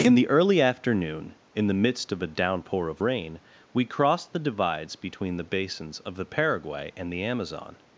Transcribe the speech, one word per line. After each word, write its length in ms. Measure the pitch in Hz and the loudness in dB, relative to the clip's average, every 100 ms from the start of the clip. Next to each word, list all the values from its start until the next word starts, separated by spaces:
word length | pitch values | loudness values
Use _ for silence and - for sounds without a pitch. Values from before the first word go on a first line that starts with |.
In 120 | 254 | 8
the 120 | 123 113 | 6 8
early 300 | 143 190 185 | 6 6 6
afternoon, 760 | 131 123 123 107 82 78 - - _ | 4 2 0 2 0 -6 -10 -18 _
in 140 | 107 104 | -2 0
the 80 | |
midst 360 | 98 117 123 - | 4 2 0 -6
of 120 | 92 | -6
a 40 | 85 | -4
downpour 600 | 78 92 92 - 95 82 | 0 0 0 -2 -4 -4
of 160 | 78 | -2
rain, 400 | 104 127 80 80 _ - _ | -2 -2 -8 -14 _ -20 _
we 100 | 123 | -2
crossed 480 | 123 - 143 175 - | -2 2 2 2 -4
the 80 | 175 | -6
divides 560 | 151 104 90 78 80 | -4 -2 -2 -2 -8
between 400 | - 123 - 95 | -10 -12 -6 -4
the 80 | 87 | -4
basins 560 | 82 95 95 - 80 76 | -4 -4 -4 -8 -12 -12
of 160 | - | -12
the 100 | 90 | -10
Paraguay 680 | 90 - 156 104 73 71 73 | -6 -2 -2 -4 -6 -10 -10
and 160 | - 87 | -10 -8
the 100 | 87 | -6
Amazon. 540 | 107 123 85 76 - - _ | -4 -4 -6 -10 -14 -20 _